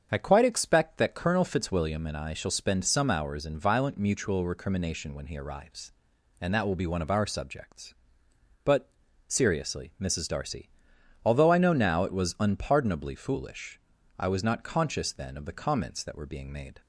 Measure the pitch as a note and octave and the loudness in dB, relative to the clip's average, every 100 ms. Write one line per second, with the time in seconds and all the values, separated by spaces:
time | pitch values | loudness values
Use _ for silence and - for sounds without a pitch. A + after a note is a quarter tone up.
0 | _ G#2+ - G3+ B3 - - - - - | _ -4 6 6 6 2 2 2 2 0
1 | A2 - E3+ F3+ F3+ - - F#2 D#2+ D#2 | -2 0 0 2 2 -2 0 0 0 -2
2 | D#2+ D2+ D#2 D#2+ G2 - - F#2+ F2+ D3 | -4 -6 -6 -6 -4 -2 0 0 2 0
3 | C#3 E2 D2 D2 D#2 D2+ G2+ A#2 C#3 - | 2 0 -2 -6 -8 -2 2 2 0 0
4 | G2+ G2+ - F#2+ F2 F2 G2+ F#2 E2 D#2+ | -2 0 -2 -2 -2 -4 -2 -2 -2 -6
5 | D#2 C#2+ C2+ D2+ C#2 C#2 - - - _ | -8 -10 -10 -10 -8 -12 -14 -18 -18 _
6 | _ _ _ _ F2 G#2+ G#2 F2+ F2 F2 | _ _ _ _ -2 0 0 -2 -2 -2
7 | D#2 G2+ G2+ - C#2 - - - - _ | 0 0 0 -4 -8 -14 -18 -20 -20 _
8 | _ _ _ _ _ _ - C#3 - _ | _ _ _ _ _ _ 2 2 0 _
9 | _ _ _ - A#2+ D2+ - C#2+ C2+ _ | _ _ _ 2 2 2 -4 -10 -12 _
10 | F#2 - D2+ D2+ - - - _ _ _ | -4 -4 -4 -6 -6 -12 -14 _ _ _
11 | _ - G#2+ A#2 D#3+ F3 F3+ D#3 G2+ E2 | _ -2 2 6 6 6 4 4 4 2
12 | F#2+ F#2 F2 - G#2 G2 - C#3+ A#2+ D#2 | 0 0 -2 0 0 0 4 4 4 -2
13 | C#2+ C2+ - C3+ C#2 - - - _ _ | -4 -8 -4 -4 -6 -12 -16 -18 _ _
14 | _ - F#2 F#2+ A2+ A#2 - E3 D#3+ - | _ -4 0 0 0 -2 -2 -2 0 -2
15 | D#2 - - C#2+ D2 - - C#3+ C#2 - | -6 -8 -10 -8 -10 -6 -2 -2 -2 -8
16 | - - D2 D2 C#2 C#2+ C#2 - | -12 -10 -10 -10 -10 -10 -12 -16